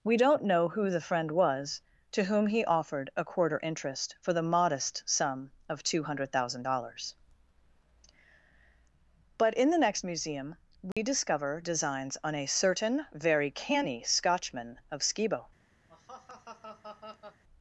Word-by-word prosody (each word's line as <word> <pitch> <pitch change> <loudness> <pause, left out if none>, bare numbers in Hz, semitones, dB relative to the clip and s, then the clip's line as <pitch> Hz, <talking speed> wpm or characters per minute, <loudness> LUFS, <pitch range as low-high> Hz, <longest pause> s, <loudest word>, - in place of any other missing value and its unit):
We 230 +2 +4
don't 275 +5 +6
know 170 -4 +3
who 210 0 -1
the 170 -3 -2
friend 165 -3 0
was 150 -4 +1 0.3
to 215 - +2
whom 210 +2 +2
he 225 +1 +2
offered 150 -4 0
a 175 - -1
quarter 165 -1 0
interest 145 -4 -4
for 180 - -1
the 170 - +1
modest 165 -5 +1
sum 135 -1 0 0.2
of 155 -2 -6
two 165 -3 +1
hundred 140 -2 -4
thousand 125 -1 -1
dollars. 130 -1 -4 2.2
But 225 0 +4
in 260 +5 +5
the 340 -2 +4
next 205 -1 +2
museum 155 -4 -5 0.3
we 195 +4 -4
discover 155 - 0
designs 140 -6 -2
on 155 -1 -2
a 140 -2 -4
certain 220 - +2
very 150 -2 +2
canny 275 - -1
Scotchman 150 - 0
of 150 - -7
Skibo. 210 - 0
165 Hz, 135 wpm, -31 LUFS, 140-205 Hz, 2.2 s, don't